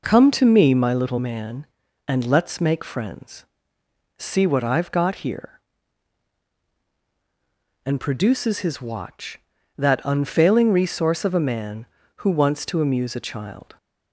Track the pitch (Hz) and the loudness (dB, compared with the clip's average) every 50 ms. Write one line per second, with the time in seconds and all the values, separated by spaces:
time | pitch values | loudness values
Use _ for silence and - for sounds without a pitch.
0 | - - 214 233 262 285 269 - 262 233 226 220 165 135 131 127 123 123 123 127 | 0 4 6 6 6 6 6 4 4 6 8 8 6 6 4 4 2 2 0 -2
1 | 127 127 127 120 123 123 117 113 110 110 117 131 147 _ _ _ _ _ _ _ | -2 -2 -4 -4 -4 -4 -6 -8 -8 -8 -10 -12 -14 _ _ _ _ _ _ _
2 | _ - 131 127 120 120 135 160 175 - - - 170 156 165 160 - - - 131 | _ -4 -2 -2 0 2 2 2 2 0 -6 -2 -2 -2 -2 -2 -6 -10 -8 -8
3 | 110 98 69 - - - - - _ _ _ _ _ _ _ _ _ _ _ _ | -8 -8 -10 -14 -16 -20 -20 -20 _ _ _ _ _ _ _ _ _ _ _ _
4 | _ _ _ _ - - - 190 190 175 143 131 117 117 127 156 180 - - 175 | _ _ _ _ -10 -4 0 0 0 2 0 0 0 0 0 -2 -2 -2 -2 -2
5 | 170 185 190 - - 131 98 - - - _ _ _ _ _ _ _ _ _ _ | 0 -2 -4 -4 -6 -6 -6 -6 -10 -16 _ _ _ _ _ _ _ _ _ _
6 | _ _ _ _ _ _ _ _ _ _ _ _ _ _ _ _ _ _ _ _ | _ _ _ _ _ _ _ _ _ _ _ _ _ _ _ _ _ _ _ _
7 | _ _ _ _ _ _ _ _ _ _ _ _ _ _ _ _ _ 139 143 131 | _ _ _ _ _ _ _ _ _ _ _ _ _ _ _ _ _ -4 -4 -2
8 | - 143 135 120 185 226 262 - - 226 202 - - 170 147 - 131 117 113 101 | -2 -4 -2 2 2 2 2 2 -2 -4 -4 -2 -4 -4 -6 -4 -8 -8 -8 -8
9 | 92 - _ - - - - - _ _ _ _ _ _ _ - 139 143 135 - | -8 -10 _ -16 -16 -16 -16 -18 _ _ _ _ _ _ _ -2 0 0 0 0
10 | - 139 143 143 143 - - 160 160 185 214 233 233 226 196 180 185 175 - - | 0 -2 -2 -2 -2 -2 2 2 4 4 4 4 4 4 4 2 0 0 -2 -2
11 | 170 160 165 - - 190 180 180 156 135 120 113 107 107 104 110 117 _ _ _ | -2 -2 -2 -2 -2 -2 0 0 -2 -2 -2 -4 -6 -8 -10 -12 -14 _ _ _
12 | _ _ _ - - 202 175 147 143 143 147 - - - - 165 151 143 131 127 | _ _ _ -4 -2 0 2 2 2 2 0 -2 -6 -4 -2 0 0 0 0 0
13 | 123 120 - 120 - - - 107 107 104 - - - _ - _ _ _ _ _ | -2 -4 -6 -8 -10 -8 -10 -10 -10 -10 -14 -16 -18 _ -20 _ _ _ _ _
14 | _ _ | _ _